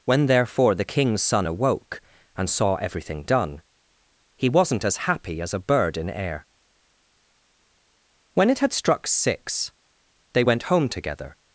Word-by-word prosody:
When 130 +4 +4
therefore 125 -1 +4
the - - -2
King's 125 -8 0
son 100 -5 +2
awoke 80 0 -2 0.4
and 95 -1 -2
saw 100 -3 +2
everything 75 -4 -7
done, 75 +1 0 0.7
he 130 - +1
wasn't 150 - +2
as - - +1
happy 85 0 -3
as 85 - -6
a 100 - -2
bird 140 0 +1
in 80 +1 -5
air. 85 -7 -7 1.9
When 195 - +5
it 265 - +2
had 275 +1 +2
struck - - +1
six, - - 0 0.6
they 125 - +4
went 120 -1 +2
home 175 -7 +2
together. - - -8
115 Hz, 145 wpm, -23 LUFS, 85-135 Hz, 1.9 s, When